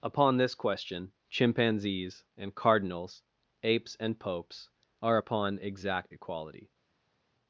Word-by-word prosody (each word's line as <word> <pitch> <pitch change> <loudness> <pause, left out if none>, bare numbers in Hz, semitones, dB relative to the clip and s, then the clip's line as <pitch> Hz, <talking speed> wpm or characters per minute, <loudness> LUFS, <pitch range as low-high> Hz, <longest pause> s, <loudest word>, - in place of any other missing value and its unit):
Upon 140 -3 +5
this 125 0 +3
question, 95 -4 -3 0.2
chimpanzees 105 -6 +2
and 100 0 -9
cardinals, 90 - +2 0.4
apes 115 +1 +1
and 110 0 -2
popes, 85 -4 -7 0.3
are 115 0 +5
upon 105 -2 0
exact 95 -2 -4
equality. 80 -2 -11
100 Hz, 105 wpm, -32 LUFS, 90-115 Hz, 0.4 s, Upon